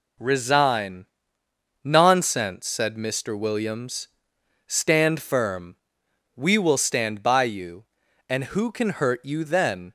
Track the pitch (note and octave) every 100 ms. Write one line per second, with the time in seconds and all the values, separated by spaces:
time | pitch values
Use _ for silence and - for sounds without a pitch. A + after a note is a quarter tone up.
0 | _ _ A#2 C3+ A#2+ C#3+ C#3 A2+ G2+ F2+
1 | F#2 _ _ _ _ _ _ _ C#3 D#3
2 | F3 F#3 - C3 G#2 F2+ - - A2 A2
3 | A2 - - G#2 G#2+ G#2+ A2 A2 B2 -
4 | - _ _ _ _ _ _ - - D#3+
5 | D#3+ D#3 - C3 G#2+ F#2 F2 - _ _
6 | _ _ _ - D3 G#3+ E3+ C3+ - B2+
7 | A2 G#2 A2+ B2+ B2+ G2+ F2 F2 _ _
8 | _ _ _ C3 C3 F#3 A#3 - A3 D#3
9 | C3 B2 C3+ D3+ D#3 F3 D3+ F#2 F2+